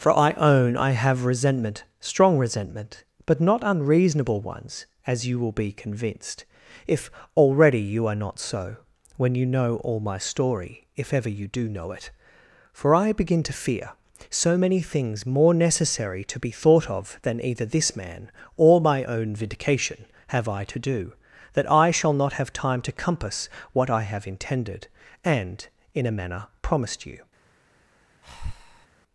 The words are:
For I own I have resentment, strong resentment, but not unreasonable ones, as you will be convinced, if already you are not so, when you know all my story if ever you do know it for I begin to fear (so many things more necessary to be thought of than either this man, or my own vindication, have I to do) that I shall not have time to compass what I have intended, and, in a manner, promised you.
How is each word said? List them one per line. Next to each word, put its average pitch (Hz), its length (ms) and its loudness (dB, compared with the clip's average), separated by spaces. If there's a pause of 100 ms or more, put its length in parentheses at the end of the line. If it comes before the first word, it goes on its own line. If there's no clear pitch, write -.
For - 160 4
I 151 140 4
own 131 440 4
I 135 180 0
have 127 320 0
resentment, 127 580 0 (160)
strong 185 400 4
resentment, 110 640 -6 (240)
but 151 120 2
not 196 240 2
unreasonable 151 800 2
ones, - 460 -14 (180)
as 123 220 -4
you 123 100 -2
will 120 140 -2
be 104 200 -4
convinced, 104 720 -8 (440)
if - 240 -2 (260)
already 139 440 6
you 107 260 -2
are 104 80 -2
not 104 240 -8
so, 101 380 -8 (400)
when 127 180 0
you 127 100 0
know 127 380 0
all 117 160 -4
my 104 180 -6
story 117 760 -4
if - 180 -6
ever 120 160 -2
you 101 180 -8
do 117 220 -4
know 95 220 -8
it - 180 -14 (640)
for 143 220 4
I 208 180 2
begin 170 300 0
to - 180 -8
fear 104 300 -4 (400)
(so 170 260 2
many 185 240 2
things 117 460 -4
more 147 260 6
necessary 143 720 0
to - 140 -10
be 123 100 -4
thought 156 400 6
of 98 320 -8
than 117 180 -2
either 120 280 -4
this 156 280 0
man, 92 360 -12 (260)
or 170 240 10
my 143 240 2
own 113 320 -2
vindication, - 680 -4 (220)
have 120 200 -2
I 98 160 -4
to - 160 -8
do) 117 320 -4 (400)
that - 180 0
I 160 220 6
shall 156 220 0
not 139 260 0
have 135 140 -4
time 127 300 -2
to - 100 -6
compass - 560 -4 (240)
what 127 160 2
I 110 140 0
have 101 220 -8
intended, 101 640 -6 (380)
and, 101 420 -2 (260)
in 131 120 -2
a 110 120 -2
manner, 90 300 -8 (140)
promised - 440 -4
you. - 200 -16 (1900)